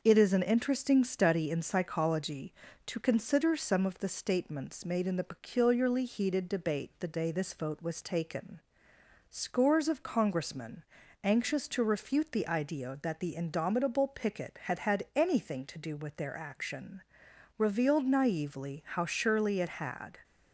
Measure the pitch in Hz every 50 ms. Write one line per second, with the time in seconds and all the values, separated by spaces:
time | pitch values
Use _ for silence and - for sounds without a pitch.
0 | _ 226 214 220 214 185 190 190 185 - 220 233 - - 277 - - - 277 269
1 | 247 - - - 202 170 165 170 156 143 165 165 160 - - 185 180 - - 170
2 | 156 160 160 156 151 - 147 135 - - _ - - - - _ _ - - 226
3 | - - 226 226 - - - 285 294 330 320 294 - - 202 185 190 190 180 -
4 | - 185 - - - - 185 180 - - 156 139 131 - - - - 175 180 180
5 | 180 190 185 180 180 - 170 _ - - - 247 240 240 240 240 254 254 247 254
6 | 254 233 - - 202 190 180 190 180 175 202 185 170 170 151 139 135 - _ _
7 | - 165 - 165 165 165 156 180 190 - - - 165 156 151 - 165 170 160 -
8 | - - 190 170 160 - - - - - - 160 _ _ _ _ _ _ - -
9 | - - - - _ _ - - - - - 247 254 277 311 320 285 311 311 -
10 | _ - - 233 214 208 175 170 147 - - 131 117 113 139 170 - _ - -
11 | - - - _ - 196 214 240 233 - 302 285 - - - - 233 214 214 202
12 | - - 269 294 311 - - 226 - - 170 160 147 143 165 139 127 127 135 147
13 | - 170 160 - 185 170 - - 170 165 151 170 160 180 214 247 277 269 233 277
14 | 277 269 - - - 214 - - - - _ - - - 180 180 - 214 202 190
15 | - _ _ - 320 370 339 214 - - 147 127 135 - - 156 147 160 151 147
16 | 151 147 - - 156 139 - 156 160 147 - _ - - - 135 - - 190 190
17 | - _ _ - - - - - - _ _ - 220 214 196 226 247 269 294 311
18 | 262 262 269 269 269 247 190 156 147 143 - 135 135 139 139 151 _ - - 185
19 | 170 160 - - - 233 220 220 214 208 202 185 175 160 - - 156 127 120 -
20 | - - - - - _ _ _ _ _